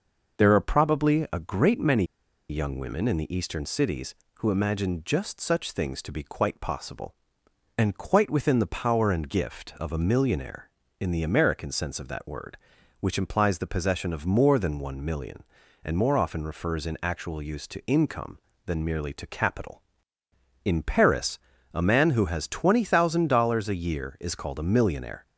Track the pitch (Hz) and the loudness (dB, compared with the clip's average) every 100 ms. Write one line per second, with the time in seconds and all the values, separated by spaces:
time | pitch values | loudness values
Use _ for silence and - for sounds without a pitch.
0 | _ _ _ - 104 104 - 147 151 151 | _ _ _ 4 8 8 6 2 4 4
1 | 151 151 156 87 78 95 160 247 151 120 | 4 2 0 -6 -4 2 4 4 2 2
2 | 87 _ _ _ - 73 73 67 64 69 | 2 _ _ _ -6 -4 -2 -4 -6 -2
3 | 120 82 78 90 - 82 71 - 131 67 | 0 0 -2 -4 -4 -6 -6 -2 -2 -2
4 | 65 - _ _ 110 98 104 104 95 87 | -8 -14 _ _ 0 2 0 0 -2 -4
5 | - 156 208 - - 170 - - 73 65 | -2 -2 -4 -10 -2 -2 -2 -4 -4 -4
6 | - 76 71 - 104 - - 71 - - | -8 -8 -10 -4 -4 -2 -6 -6 -8 -12
7 | - _ _ _ _ _ _ - 107 - | -14 _ _ _ _ _ _ 0 0 -2
8 | - 196 208 143 151 123 98 - 120 117 | 2 2 4 0 2 2 2 0 0 2
9 | 107 87 73 95 65 - - - 78 80 | 4 2 0 -2 -2 -8 -18 -8 -4 0
10 | 85 123 135 76 65 - - _ _ _ | 2 2 2 0 -4 -14 -18 _ _ _
11 | 92 85 80 120 143 - 71 - 73 - | -2 -2 2 2 2 0 -6 -6 -6 -8
12 | 65 - - 71 - - _ _ _ _ | -10 -10 -8 -10 -12 -18 _ _ _ _
13 | 95 - 95 - 104 92 90 95 85 90 | -2 -2 -2 2 2 2 -4 -2 -2 -2
14 | 90 80 80 107 139 139 90 73 69 67 | -2 -4 0 4 4 4 0 -4 -8 -6
15 | 73 78 57 50 - _ _ _ - 85 | -4 -4 -6 -14 -20 _ _ _ -4 0
16 | 123 139 92 82 78 - 85 82 80 80 | 2 2 0 -2 -8 -6 -4 -2 -4 -4
17 | 87 85 - 78 73 76 - - - 147 | -4 -4 -6 -6 -6 -8 -10 -12 0 2
18 | 156 - - - _ _ - 82 80 80 | 2 -2 -10 -14 _ _ -4 -2 -2 -2
19 | 73 - - - 110 - - - _ _ | -4 -8 -14 -2 -2 -2 -14 -16 _ _
20 | _ _ _ _ _ _ 104 82 - - | _ _ _ _ _ _ 0 0 0 4
21 | 185 65 - - _ _ _ 85 90 123 | 4 4 -4 -10 _ _ _ 0 2 4
22 | 160 120 92 80 - - 170 233 202 170 | 4 2 2 0 -6 0 2 2 4 2
23 | 170 165 165 123 117 113 104 92 85 76 | 4 2 2 4 4 0 -2 -2 -2 -2
24 | 65 - 87 - 76 69 82 113 107 69 | -4 -8 -8 -6 -6 -4 2 4 4 0
25 | 60 50 _ | -8 -12 _